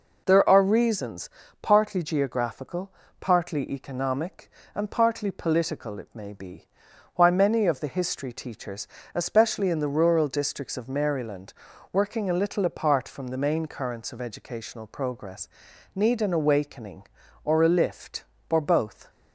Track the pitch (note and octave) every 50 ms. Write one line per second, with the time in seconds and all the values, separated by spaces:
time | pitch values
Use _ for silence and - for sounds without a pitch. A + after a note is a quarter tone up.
0 | _ _ _ _ _ - F#3+ G3 - - F#3+ G3 F#3+ F#3+ G#3+ A#3 A#3+ A#3 G#3+ -
1 | C#3 A#2 F#2+ E2+ - - _ - - - _ _ - - G#3 G#3+ G#3+ - - F#3
2 | E3 - D#3+ D3 C#3 C3 - C3 A#2+ A#2 - - C3 _ - F3 F#3+ - _ _
3 | _ _ _ _ - - F3+ F3 D#3+ - E3+ D3 C3+ - C#3 C3+ - - C3 B2+
4 | C3+ C3+ C3 C3+ D#3 F#3+ _ - - _ _ - - - _ - G#3 G3+ - -
5 | A3+ A3+ A3+ - G#3+ G3+ - - - E3 D#3 E3 D#3+ - D#3 - - A#2 G#2 G2+
6 | E2+ _ _ A2+ G#2 G2+ G#2 G2+ G2 F#2 F2+ - _ _ _ _ _ - - -
7 | - _ _ - F3 F3 F3+ F#3 G3 G#3 A3+ A3+ G#3+ F3+ D3 - - C3+ - F#3
8 | F3 - - - - B2+ A#2 - - B2+ A2 _ - A2 G2 G2+ - _ - -
9 | - - _ - E3+ - _ G#3+ A3+ A3 - - G3+ F#3 E3+ D#3 D3 C#3+ C#3 D3+
10 | E3 E3+ E3+ D#3+ D3+ C#3 - D3 C#3+ - - - C3 - - C3 A2+ B2+ C3 C#3+
11 | D3 D3+ C#3+ C3+ A#2+ A2 G2+ F2+ F#2+ - - - - - - - - _ - F#3+
12 | G3+ - - A3+ G#3 F#3+ F3 F3+ G3 G3+ - G#3+ F#3+ E3+ - - - D#3 D3 C3
13 | - - - - C3 B2 B2+ C3 C#3 D3 D#3 E3 D#3+ D3+ - - C#3 B2 A#2+ A2+
14 | A2 - C3+ A2+ B2 A#2 - - _ - B2 A#2 A2 - - A#2 A2 G#2+ - -
15 | C#3 B2+ B2 A#2+ - F#2+ F#2+ - - _ _ - - - - - - _ _ F#3+
16 | G#3 A3+ B3 G#3+ A3 G3 F3+ D#3+ D3 D3+ C#3+ D3 D3 _ - - A2+ G2+ E2 -
17 | - - _ _ - - _ - _ D3+ D#3 D#3+ E3 E3 F3 F3+ D3+ G#2+ - -
18 | - - - - - _ _ _ _ _ E3 D#3+ D3 D#3+ F3 D3 A2 G#2+ - _
19 | - - _ _ _ _